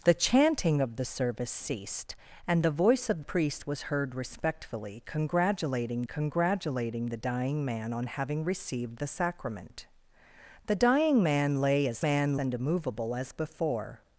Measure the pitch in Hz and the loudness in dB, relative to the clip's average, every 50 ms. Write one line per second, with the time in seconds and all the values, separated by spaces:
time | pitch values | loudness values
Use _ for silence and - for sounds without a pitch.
0 | - - 175 - - - - 254 294 320 311 - - 170 151 143 135 117 113 127 | 6 4 4 4 2 4 6 6 6 6 4 2 2 2 4 4 2 0 -2 -6
1 | 131 - - - 131 123 110 - 123 - - - - - 135 101 98 - - - | -6 -6 -2 -2 -2 -2 0 -2 -6 -6 -6 -10 -6 -6 -6 -6 -6 -10 -10 -10
2 | - - - - - - - - - - 175 170 160 165 147 143 175 214 262 262 | -10 -12 -16 -16 -18 -20 -20 -10 -2 2 2 4 4 2 2 4 4 4 4 4
3 | - - 202 160 143 - - 180 160 147 - - - - 143 - - - 147 143 | 2 -2 -2 -2 -4 -2 0 0 0 0 -2 -6 -6 -6 -6 -6 -4 -4 -2 -2
4 | 143 131 123 127 123 - - - - 160 156 - - - - 110 107 104 101 120 | -2 -2 -4 -6 -8 -8 -8 -4 -4 -4 -4 -4 -10 -10 -8 -8 -8 -8 -12 -12
5 | _ - - 156 156 147 - 175 175 196 208 - 160 143 131 123 120 113 120 120 | _ -6 -4 -4 -2 0 2 2 2 2 0 0 -2 -2 0 0 -2 -2 -2 -4
6 | 123 - - 156 151 151 143 170 170 175 202 185 - 156 131 127 120 117 113 117 | -4 -4 -4 -4 -4 0 0 0 2 2 0 0 -2 -2 -2 -2 -2 -2 -2 -2
7 | 120 120 117 110 - 127 123 123 127 135 147 151 143 135 117 113 110 113 117 117 | -4 -4 -4 -4 -4 -4 -2 0 -2 0 0 -2 -2 -2 -4 -4 -4 -4 -4 -4
8 | 123 123 - 139 139 127 147 156 160 170 196 - - - - 123 120 113 117 120 | -4 -6 -4 -6 -4 -2 -2 -2 -2 -2 -4 -4 -6 -6 -6 -6 -6 -6 -6 -8
9 | 143 143 - - 175 175 165 - - 120 110 95 90 - - - - _ _ _ | -8 -8 -4 -2 -4 -4 -4 -6 -8 -8 -8 -8 -12 -14 -16 -18 -20 _ _ _
10 | _ _ _ _ - - - - - - - - - - 208 175 240 240 254 294 | _ _ _ _ -20 -20 -20 -20 -20 -20 -20 -16 -4 -2 2 4 4 6 6 6
11 | 320 311 285 240 185 156 143 143 143 143 143 135 139 139 139 143 143 127 117 - | 4 6 4 4 4 4 4 4 4 2 2 4 4 4 4 4 2 2 0 0
12 | - 151 143 143 143 143 143 135 135 131 123 117 127 143 170 180 156 139 107 117 | 0 2 2 2 2 2 2 0 0 0 -2 -2 0 0 0 0 -2 -4 -4 -2
13 | 113 113 120 123 131 - - - 160 - - - 165 156 127 110 104 104 117 - | -4 -2 -2 -4 -4 -6 -6 -6 -6 -6 -4 -2 -2 0 0 -2 -4 -6 -12 -16
14 | _ _ _ | _ _ _